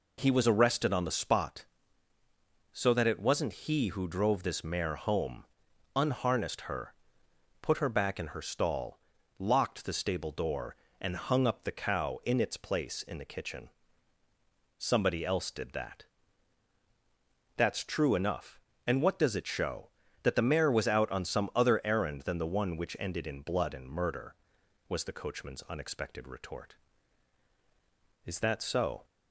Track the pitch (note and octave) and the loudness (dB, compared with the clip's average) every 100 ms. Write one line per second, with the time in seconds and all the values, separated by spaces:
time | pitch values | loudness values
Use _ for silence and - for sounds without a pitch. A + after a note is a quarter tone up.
0 | _ - C#3 B2+ A#2 G#2 A#2+ - G#2 F#2 | _ 0 4 6 6 6 6 4 2 2
1 | E2 - - G#2+ D#2+ - - _ _ _ | 0 -4 2 2 2 -8 -20 _ _ _
2 | _ _ _ _ _ _ _ - B2+ A#2+ | _ _ _ _ _ _ _ 2 4 6
3 | A2+ G#2+ G#2 D3 C3+ - - D#3 G#2+ F#2+ | 4 2 2 2 0 -4 -2 0 0 -2
4 | F#2 F2+ G#2 G2+ F2+ D#2+ E2 F2 E2 D2+ | -4 2 2 2 0 -4 -4 -2 -2 -2
5 | - G#2 C#2 A1+ - _ _ _ _ C3+ | 0 0 0 -6 -16 _ _ _ _ 0
6 | D3+ B2 B2 B2+ E2 - - C2 A1 _ | 0 0 0 0 -2 -6 -8 -8 -8 _
7 | _ _ _ _ _ _ - D#3 C#3+ G#2+ | _ _ _ _ _ _ -2 0 2 2
8 | G2 - E2 D#2+ - - F2+ C#2 A1+ - | 0 -2 -6 -6 -10 0 0 0 -6 -12
9 | _ _ _ _ G2 B2+ B2 - - F2 | _ _ _ _ 2 4 2 -4 -8 -4
10 | - F2+ D#2 D2 D#2+ C#2 A#1+ - _ _ | -2 -2 -4 -2 -2 -2 -6 -12 _ _
11 | F#2+ F2 - B2+ B2+ - - - - F#2+ | -6 -6 0 2 2 0 -8 -6 -2 0
12 | D2 C2 - B2+ A2 - - F#2 C2+ - | -2 -4 -2 0 0 -4 -2 -2 -2 -8
13 | - D#2 C#2 - - C2 A1+ _ _ _ | -8 -10 -8 -8 -8 -12 -14 _ _ _
14 | _ _ _ _ _ _ _ _ - A#2+ | _ _ _ _ _ _ _ _ 0 2
15 | F#2+ E2 D#2+ F#2 - - B1+ C#2 A1+ - | 2 0 0 -2 -2 -8 -8 -8 -10 -14
16 | - _ _ _ _ _ _ _ _ _ | -20 _ _ _ _ _ _ _ _ _
17 | _ _ _ _ _ - A2 - - - | _ _ _ _ _ 2 2 2 -6 0
18 | D3+ F#2+ G2+ C2+ - - _ _ - C3 | 4 4 2 -2 -10 -20 _ _ -2 2
19 | E3 F#3 C#3+ G2+ - - D2 A1 - _ | 2 2 0 0 -4 -4 -2 -4 -14 _
20 | _ _ B2 - A#2 D#3+ D#3 A#2 A2 G#2+ | _ _ 0 2 4 4 4 4 4 4
21 | A2 F#2+ F2+ G#2+ G2+ A#2 B2 A2 G#2+ A2 | 4 0 0 0 2 4 4 4 2 0
22 | E2 C#2+ D#2 F2 D#2+ G2 G2 E2 E2+ - | 0 -2 -4 -2 0 0 -2 -2 -6 -4
23 | G2 E2+ D2+ C#2 C#2+ F2+ D#2 C#2+ C2 D#2+ | -4 -4 -6 -8 -2 0 0 -4 -8 -4
24 | F2 C2+ A1 - _ _ _ _ _ F2+ | -2 -4 -12 -18 _ _ _ _ _ -6
25 | - - F2+ - C#2+ C2 - D#2+ C#2+ - | -6 -8 -8 -8 -12 -12 -10 -10 -8 -8
26 | D2 - C2 B1+ - B1 - - _ _ | -8 -10 -12 -14 -12 -14 -14 -20 _ _
27 | _ _ _ _ _ _ _ _ _ _ | _ _ _ _ _ _ _ _ _ _
28 | _ _ - - A2 A2 - B2+ F2+ A1 | _ _ -12 -2 0 0 -2 0 0 -4
29 | _ _ _ | _ _ _